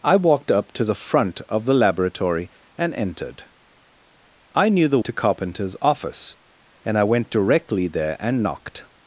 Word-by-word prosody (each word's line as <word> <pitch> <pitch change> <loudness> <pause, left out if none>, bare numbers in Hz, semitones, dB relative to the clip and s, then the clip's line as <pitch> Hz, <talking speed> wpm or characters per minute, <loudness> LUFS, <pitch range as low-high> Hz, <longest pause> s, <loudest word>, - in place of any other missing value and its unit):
I - - +6
walked 160 -7 +3
up 100 - +1
to - - -1
the - - 0
front - - 0
of 110 +1 -2
the 135 - +3
laboratory 90 -7 +1 0.3
and 170 0 -1
entered. 100 -7 -6 1.1
I 200 - +4
knew 180 -7 +4
the 140 -3 +3
to 110 - -2
Carpenter's 95 +1 -2
office - - -1 0.5
and 110 -1 -1
I 105 - +5
went 115 +2 +1
directly 100 - +1
there 80 -1 -3
and 120 +2 -1
knocked. 100 - -6
110 Hz, 160 wpm, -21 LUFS, 95-135 Hz, 1.1 s, I